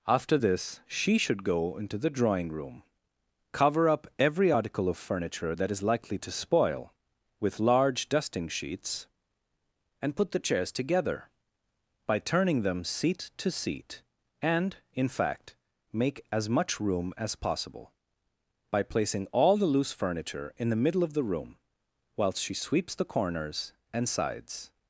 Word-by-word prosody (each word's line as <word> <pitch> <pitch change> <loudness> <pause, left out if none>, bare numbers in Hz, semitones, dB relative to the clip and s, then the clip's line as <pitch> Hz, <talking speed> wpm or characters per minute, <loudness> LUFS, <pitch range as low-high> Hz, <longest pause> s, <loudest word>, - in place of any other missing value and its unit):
After 130 +5 +4
this 100 -10 +1
she 215 +3 +3
should 100 - +1
go 85 +1 0
into 105 0 -6
the 160 - +1
drawing 105 - +1
room, 70 -5 -10 0.7
cover 155 +3 +5
up 155 +2 +1
every 170 +4 +5
article 110 -8 +1
of 90 - 0
furniture 85 -2 -4
that 95 +4 -2
is 100 -1 -2
likely 110 -1 0
to - - -8
spoil, - - +1 0.5
with 100 0 -2
large 125 +4 +4
dusting 110 - 0
sheets, - - -4 0.9
and 140 +2 -2
put 205 - 0
the 185 - -2
chairs 90 - +1
together, 170 +9 -1 0.8
by 105 -1 +2
turning 170 - +2
them 90 -3 -1
seat 155 - 0
to 190 - -1
seat, - - -5 0.4
and, 165 +4 +1 0.2
in 130 +1 +1
fact, - - -3 0.4
make 125 +5 -1
as 110 0 -1
much 125 +5 +1
room 90 -3 -1
as - - -2
possible, - - -5 0.8
by 105 -1 +2
placing 105 -3 -1
all 195 - +6
the 195 -8 +2
loose 140 0 +2
furniture 80 -4 -4
in 115 -1 -1
the 110 +1 +1
middle 175 +4 +3
of 155 -3 -2
the 150 -2 +1
room, 85 - -4 0.6
whilst - - +1
she - - -1
sweeps - - 0
the - - -1
corners 80 -3 -3 0.2
and 120 0 +1
sides. - - -4
115 Hz, 150 wpm, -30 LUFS, 95-150 Hz, 0.9 s, all